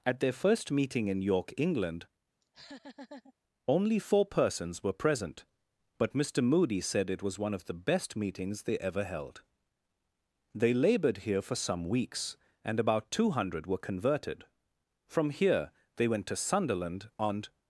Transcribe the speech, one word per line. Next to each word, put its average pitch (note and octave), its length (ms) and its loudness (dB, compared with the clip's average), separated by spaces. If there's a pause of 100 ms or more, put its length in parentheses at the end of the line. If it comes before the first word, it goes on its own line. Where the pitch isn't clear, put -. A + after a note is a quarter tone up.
At B2+ 140 0
their C3+ 120 2
first G3 400 2
meeting C3+ 360 0
in F#2+ 140 0
York, F#2+ 360 0
England, G2 500 -2 (1600)
only G3 320 2
four G3+ 260 2
persons F2+ 580 -2
were G2 100 0
present, B2+ 520 -2 (520)
but A2+ 160 0
Mister C#3 280 0
Moody B2 400 4
said G2 280 0
it F#2+ 140 -2
was G2 160 -2
one G#2 140 0
of F#2 120 -6
the E2+ 140 -8
best E3+ 380 -2
meetings G2 460 -4
they A2+ 160 -2
ever F#2+ 240 -2
held. D#2 400 -8 (1080)
They A#2 200 4
labored D3+ 440 4
here G2 240 0
for A#2+ 140 -4
some F2 300 -4
weeks, - 500 -2 (280)
and A2 160 -2
about A2 300 0
two A3 220 2
hundred F2+ 340 -2
were F#2 120 0
converted. G#2 680 -2 (640)
From D3+ 220 0
here C3 420 0 (240)
they A#2+ 120 2
went A2 200 0
to G2 80 -4
Sunderland G2 840 -2
and G#2+ 300 -2 (220)